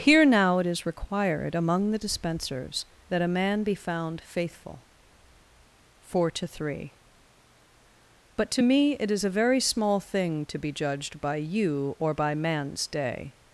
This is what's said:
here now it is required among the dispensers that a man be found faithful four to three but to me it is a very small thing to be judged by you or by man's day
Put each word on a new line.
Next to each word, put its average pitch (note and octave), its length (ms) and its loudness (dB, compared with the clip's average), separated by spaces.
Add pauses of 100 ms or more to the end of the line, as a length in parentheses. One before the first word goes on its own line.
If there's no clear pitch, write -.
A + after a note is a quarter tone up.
here D#4 240 8
now G3 320 6
it F3+ 80 2
is F3 220 -2
required E3 640 -2
among E3+ 380 0
the G#3+ 80 -2
dispensers D#3+ 880 -6 (220)
that F3+ 120 0
a F3 60 2
man F#3+ 340 0
be G#3 140 0
found E3 440 -6
faithful - 600 -8 (1200)
four E3+ 300 0
to - 160 -8
three - 460 -8 (1400)
but A3 140 0
to - 140 2
me C#4 360 4
it G#3 140 -2
is G3+ 140 0
a F#3+ 120 0
very B3 220 4
small G#3 400 0
thing E3 460 -2
to - 120 -10
be D3 140 -4
judged C#3+ 480 -6
by D3 160 -2
you D3+ 640 -2
or D#3 140 0
by D3 200 0
man's D3+ 540 -4
day C#3+ 460 -6 (200)